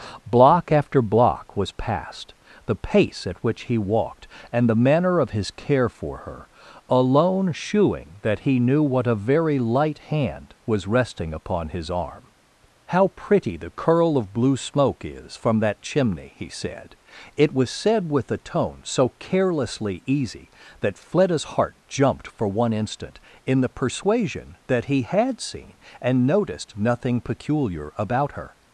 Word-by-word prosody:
Block 135 +8 +7
after 145 -2 +4
block 115 +1 +2
was - - -2
passed, - - -7 0.3
the - - -1
pace - - +1
at - - -9
which - - -2
he 120 - -1
walked, 110 +1 -2 0.2
and 120 0 +3
the 115 - +3
manner 165 +9 +4
of 115 - +1
his 100 -4 -4
care 130 -5 0
for - - -10
her, - - -15 0.4
alone 150 +9 +4
shewing 160 - 0
that 105 -3 -1
he 135 -3 +1
knew 135 +5 +4
what 130 -3 +1
a 120 - +3
very 140 +7 +2
light 140 +6 +1
hand 105 - -4
was 105 -4 -2
resting 110 -8 -1
upon 85 0 -5
his 85 +1 -8
arm. 90 -6 -7 0.6
"How 185 +2 +4
pretty 195 - 0
the 85 - -12
curl 165 - +3
of 105 -7 -3
blue 130 +4 +2
smoke 130 -4 0
is 70 -4 -13
from 110 -1 +1
that 105 -2 -1
chimney," 115 - -2
he - - -12
said. - - -10 0.4
It 150 +2 +4
was 130 -3 +1
said 210 -5 0
with 140 -6 -1
a - - -1
tone 70 -2 -4
so - - +1
carelessly 135 - -1
easy 130 -6 -3 0.3
that - - -2
Fleda's 170 -4 +1
heart - - 0
jumped - - +1
for 110 - -4
one 115 +3 0
instant 110 0 -6 0.3
in 130 0 +2
the 125 - 0
persuasion 200 - -2
that 125 -4 0
he 135 -1 +1
had 220 - 0
seen - - -9 0.3
and 125 0 +2
noticed 185 - -1
nothing 120 +2 0
peculiar 105 - -4
about - - -1
her. - - -13
125 Hz, 160 wpm, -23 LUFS, 110-150 Hz, 0.6 s, Block